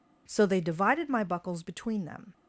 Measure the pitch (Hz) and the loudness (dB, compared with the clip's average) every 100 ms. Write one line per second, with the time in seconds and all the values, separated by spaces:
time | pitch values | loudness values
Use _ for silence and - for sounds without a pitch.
0 | _ _ - - 202 190 165 165 196 285 | _ _ -6 2 4 4 0 2 2 2
1 | 302 247 185 175 185 170 170 - 226 214 | 2 -2 0 -4 -4 -8 -8 -8 -4 -4
2 | 151 - - - | -4 -10 -16 -20